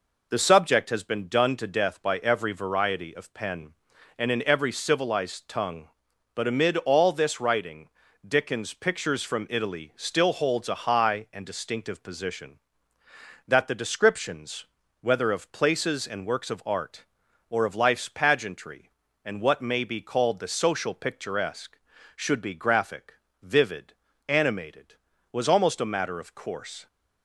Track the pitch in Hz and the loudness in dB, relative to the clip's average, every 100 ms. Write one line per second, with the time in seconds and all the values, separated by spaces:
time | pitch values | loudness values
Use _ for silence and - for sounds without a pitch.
0 | _ _ _ 117 - 190 165 120 - 110 | _ _ _ -2 6 6 8 2 2 -6
1 | - 107 90 120 123 127 104 107 98 - | -4 -6 0 2 2 0 -4 0 -2 -2
2 | 98 95 117 117 110 95 98 95 101 92 | -2 0 2 0 0 -4 -2 0 0 -2
3 | 82 87 - - 104 87 78 _ _ _ | -8 -14 -18 -8 -6 -6 -10 _ _ _
4 | - - 120 120 143 143 139 - - 143 | -20 -4 -2 0 2 2 2 -4 0 0
5 | 127 104 92 - - 120 98 82 78 _ | 2 -2 -2 -10 -8 -4 -4 -6 -14 _
6 | _ _ _ - 117 127 165 165 143 143 | _ _ _ -4 0 2 2 2 4 6
7 | 180 156 151 - 120 117 87 78 - _ | 4 2 -2 0 0 0 -2 -16 -20 _
8 | _ _ 101 143 143 120 101 - 180 180 | _ _ 0 0 0 -6 -6 -4 -4 -2
9 | 156 135 - 117 104 117 107 87 78 - | -4 -4 -2 -4 -2 -2 -2 -6 -12 -12
10 | - 165 180 - 143 120 113 95 - 120 | -4 2 2 2 0 0 -2 -4 2 4
11 | 110 104 110 98 95 - - 113 107 92 | 4 0 -8 -14 -12 -12 -6 -6 -6 -12
12 | - 85 92 - 69 76 _ _ _ _ | -12 -8 -8 -8 -16 -20 _ _ _ _
13 | _ - - - - 127 - 113 117 - | _ -20 -20 -20 2 2 2 -8 -6 4
14 | 220 - - 80 76 - - _ _ _ | 4 4 -10 -10 -12 -16 -16 _ _ _
15 | 110 131 117 98 - - 151 156 170 143 | 0 2 2 0 -6 0 2 2 -2 -4
16 | - 101 95 123 - 107 - 98 76 - | -6 -8 -4 -4 -4 -8 -4 -4 -4 -16
17 | _ _ _ _ _ 117 110 104 123 120 | _ _ _ _ _ 0 0 2 2 2
18 | - - 147 139 107 87 82 69 _ _ | -6 0 2 2 -2 -10 -16 -18 _ _
19 | _ _ 104 104 120 147 120 123 113 113 | _ _ -10 -2 0 0 -2 -4 -4 -8
20 | - 127 120 98 92 - 165 156 117 95 | -4 0 0 -2 -8 0 0 0 -6 -6
21 | 135 - 101 98 85 - - _ _ - | -8 -8 -6 -4 -4 -6 -18 _ _ -20
22 | - - - 135 101 82 117 113 98 67 | -20 -10 -2 -2 -2 -2 4 4 2 -12
23 | - _ _ _ 95 135 117 78 - _ | -18 _ _ _ 2 2 2 -2 -14 _
24 | _ _ - 147 147 101 78 - _ _ | _ _ 0 2 2 -2 -8 -16 _ _
25 | _ _ _ 120 123 190 180 - 110 101 | _ _ _ -4 4 6 4 0 -4 -2
26 | 90 87 80 - - 85 - - - _ | -4 -6 -12 -12 -10 -10 -12 -18 -20 _
27 | _ _ | _ _